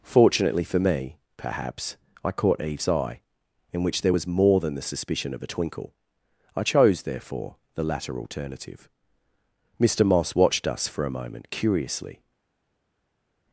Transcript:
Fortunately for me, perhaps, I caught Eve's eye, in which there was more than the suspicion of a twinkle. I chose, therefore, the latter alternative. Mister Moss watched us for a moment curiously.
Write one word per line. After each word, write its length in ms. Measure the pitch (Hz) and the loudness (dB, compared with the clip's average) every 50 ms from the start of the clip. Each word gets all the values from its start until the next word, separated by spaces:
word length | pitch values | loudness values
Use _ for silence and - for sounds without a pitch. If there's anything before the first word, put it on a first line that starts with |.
Fortunately 600 | _ - - 127 120 101 - - 101 80 60 85 85 | _ 4 6 8 8 8 6 4 0 0 0 -2 -2
for 160 | - - 92 | 0 0 2
me, 380 | 92 95 82 67 65 67 - _ _ _ _ | 2 2 0 0 -4 -8 -12 _ _ _ _
perhaps, 600 | - - 60 57 65 62 62 - - - - - _ _ _ _ - - | -10 -8 -8 -6 -6 -8 -8 -8 -10 -12 -12 -12 _ _ _ _ -8 -8
I 80 | 90 | -6
caught 300 | 95 - - 98 - - | -4 0 2 2 2 2
Eve's 260 | 76 78 76 71 - | -2 -6 -4 -4 -2
eye, 340 | - 85 76 67 60 58 - _ _ _ _ _ _ _ _ _ _ | 0 0 0 -2 -4 -8 -12 _ _ _ _ _ _ _ _ _ _
in 120 | - 87 87 | -4 -2 -2
which 180 | 87 - - | -2 -2 0
there 120 | - 95 | 0 2
was 160 | 90 87 78 | 2 2 -2
more 340 | 90 87 92 98 101 98 95 | -2 2 4 6 6 6 4
than 140 | 82 78 71 | 2 -2 -6
the 80 | 67 | -6
suspicion 520 | 67 - 69 - - - 80 - - 69 65 | -8 -8 -10 -10 -6 -6 -6 -6 -4 -8 -8
of 80 | 57 | -8
a 40 | - | -10
twinkle. 480 | - - - 85 78 - - - - _ _ _ _ _ _ _ _ _ _ _ _ _ | -10 -6 -6 -6 -6 -6 -10 -12 -14 _ _ _ _ _ _ _ _ _ _ _ _ _
I 80 | - | -4
chose, 420 | 107 - - 143 131 110 92 78 - | -4 0 4 6 6 6 4 2 -4
therefore, 540 | 73 65 62 - - 67 62 50 50 - _ _ _ _ | -8 -8 -8 -8 -8 -8 -8 -8 -10 -14 _ _ _ _
the 80 | 80 80 | -4 -4
latter 360 | 78 76 69 - - 65 62 | -2 -4 -4 -6 -8 -8 -8
alternative. 680 | 57 - - - 71 67 67 65 - - 50 - - _ _ _ _ _ _ _ _ _ _ _ _ _ _ _ _ _ _ _ | -8 -8 -8 -8 -8 -8 -10 -12 -14 -16 -16 -16 -20 _ _ _ _ _ _ _ _ _ _ _ _ _ _ _ _ _ _ _
Mister 260 | 120 110 - - 107 | 2 2 4 4 4
Moss 300 | 98 95 87 80 - - | 6 6 4 4 2 4
watched 320 | 87 92 - - - - | 4 4 4 4 0 -4
us 200 | 76 60 - - | -4 -4 -4 -8
for 180 | - - - 73 | -8 -4 -4 -4
a 60 | 69 | -4
moment 400 | 65 64 62 58 55 57 - _ | -4 -8 -8 -10 -12 -14 -14 _
curiously. 760 | - - - 110 98 85 67 65 - - 50 50 50 _ _ _ _ _ _ _ _ _ _ _ _ _ _ _ _ _ _ _ _ _ _ _ _ _ _ _ | -8 -2 0 0 0 0 -2 -4 -8 -10 -10 -12 -16 _ _ _ _ _ _ _ _ _ _ _ _ _ _ _ _ _ _ _ _ _ _ _ _ _ _ _